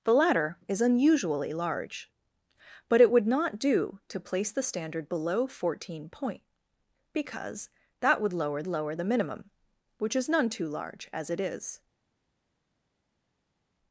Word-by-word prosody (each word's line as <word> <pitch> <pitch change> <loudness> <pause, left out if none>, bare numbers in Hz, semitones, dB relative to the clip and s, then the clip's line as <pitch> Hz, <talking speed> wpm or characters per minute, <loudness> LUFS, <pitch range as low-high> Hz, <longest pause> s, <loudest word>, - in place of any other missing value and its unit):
The 225 - +4
latter 170 - +4
is 195 +3 0
unusually 245 - +4
large, 170 +1 -5 0.8
but 235 +1 +7
it 235 -3 +10
would 240 -3 +5
not 255 -3 +1
do 265 -6 +1
to 190 - -7
place 190 +3 -2
the 270 +5 -2
standard 165 - -3
below 175 - -1
fourteen 170 - -6
point, 265 - -7 0.7
because 305 -2 -6 0.3
that - - +4
would 210 -2 0
lower 150 -4 -2
lower 155 -4 -3
the 175 +2 -4
minimum, 205 -2 -1 0.5
which 215 +4 -2
is 260 +2 0
none 315 -7 +4
too 195 -7 -4
large 150 - -8
as 160 0 -5
it 170 - -3
is. 190 - -5
195 Hz, 140 wpm, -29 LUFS, 165-245 Hz, 0.8 s, it